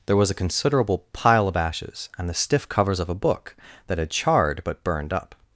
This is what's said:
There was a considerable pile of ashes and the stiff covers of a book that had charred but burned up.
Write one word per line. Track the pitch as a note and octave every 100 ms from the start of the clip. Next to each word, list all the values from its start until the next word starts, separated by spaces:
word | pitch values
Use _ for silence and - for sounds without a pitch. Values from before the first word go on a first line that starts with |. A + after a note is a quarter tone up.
There | -
was | G2+ G2
a |
considerable | F#2+ F2+ - C#3+ C#3 G#2 F2+ _
pile | - A#2 A2+ G2
of |
ashes | E2+ E2 D#2+ - - - -
and | F2
the |
stiff | E2 - C#3+ -
covers | - G2 F2+
of | E2+
a |
book | F2+ D#3+ - - - - - -
that | E2+
had | D#2+
charred | - - D#3 D2+ C#2+
but | - D#2+
burned | - D#2 D2
up. | F#2 - - _